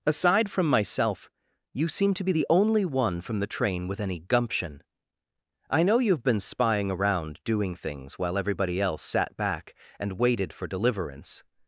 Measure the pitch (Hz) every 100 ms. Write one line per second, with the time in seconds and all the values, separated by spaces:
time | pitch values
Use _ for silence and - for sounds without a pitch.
0 | - 151 185 196 208 - 160 123 104 -
1 | 113 98 - _ _ _ _ - 160 -
2 | 196 185 185 165 147 175 214 220 185 135
3 | 113 87 - 110 101 - 113 90 90 98
4 | 98 87 85 123 117 - 82 73 _ _
5 | _ _ _ _ _ _ _ 151 180 233
6 | 233 156 127 107 - - 117 107 98 90
7 | 101 92 78 76 - 110 98 85 - 71
8 | 67 - 90 95 95 90 92 90 98 78
9 | - 110 92 - 104 80 - _ - -
10 | 104 95 123 113 92 - 85 95 117 101
11 | 78 69 - - _ _